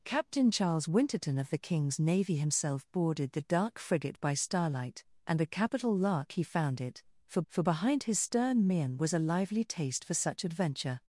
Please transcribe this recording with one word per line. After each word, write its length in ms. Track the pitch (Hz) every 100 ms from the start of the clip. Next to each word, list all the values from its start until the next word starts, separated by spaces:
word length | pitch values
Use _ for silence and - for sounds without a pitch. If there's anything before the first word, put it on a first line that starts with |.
Captain 480 | - 277 - 285 247
Charles 380 | - 185 160 156
Winterton 500 | 185 285 - - 135
of 120 | 135
the 80 | 151
King's 420 | - 160 143 135
navy 360 | 156 185 202 151
himself 520 | 151 - 151 139 -
boarded 420 | 185 165 151 135
the 80 | 156
dark 360 | 147 175 220 -
frigate 420 | - 170 - -
by 140 | 147
starlight, 720 | 143 - 180 165 131 123 - - - -
and 120 | 160
a 60 | 160
capital 500 | 180 226 262 240 196
lark 360 | 196 165 -
he 120 | -
found 380 | 156 175 147 127
it, 220 | 127 - - - _
for 140 | 190 156
for 140 | -
behind 420 | 170 160 220 285
his 160 | - 196
stern 480 | - 240 254 247 190
mien 280 | 180 135 127
was 160 | 156
a 120 | 165 160
lively 380 | 175 190 214
taste 400 | 226 - 139 131
for 100 | -
such 300 | 175 160 -
adventure. 560 | 175 165 170 135 135 127 _